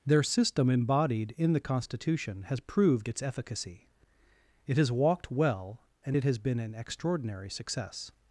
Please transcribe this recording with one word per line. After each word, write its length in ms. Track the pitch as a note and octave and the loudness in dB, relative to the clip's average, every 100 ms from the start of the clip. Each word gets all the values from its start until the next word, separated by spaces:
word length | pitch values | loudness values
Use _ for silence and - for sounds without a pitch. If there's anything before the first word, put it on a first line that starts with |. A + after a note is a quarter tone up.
Their 180 | C#3 D3+ | 6 4
system 460 | C#3 - A3+ - B2+ | 4 2 2 4 4
embodied 680 | B2+ A#2 C#3 D#3 A2+ A2 C3 | 4 2 2 2 0 -4 0
in 160 | E3 | 2
the 60 | D#3 | 2
Constitution 840 | - B2+ - B2 - D#3+ - G2 | 0 -4 -4 -6 -2 -2 -4 -10
has 160 | F#2+ C3 | -6 -8
proved 480 | - - G3 B2 G#2 | -2 4 6 4 0
its 140 | - | -6
efficacy. 680 | C3+ - - A2 F#2+ F2 _ _ _ _ _ _ _ _ | -6 -6 -8 -8 -10 -14 _ _ _ _ _ _ _ _
It 120 | - C#3 | -2 2
has 140 | C3+ | 2
walked 400 | B2 D3 F3 - | 4 2 2 -4
well 500 | B2+ D#3 G2 F#2+ A2+ _ _ | 0 0 0 -8 -16 _ _
and 120 | - | -2
it 100 | C#3+ | 0
has 140 | C3+ A#2+ | 2 0
been 200 | C3 A#2+ | 0 -2
an 160 | A2 | -4
extraordinary 720 | A2 A2+ - E3 F3 A#2 F#2+ G2 | -10 -12 -6 -2 -2 -4 -8 -10
success. 640 | - A2+ - G2 - - _ _ | -12 -8 -8 -8 -12 -16 _ _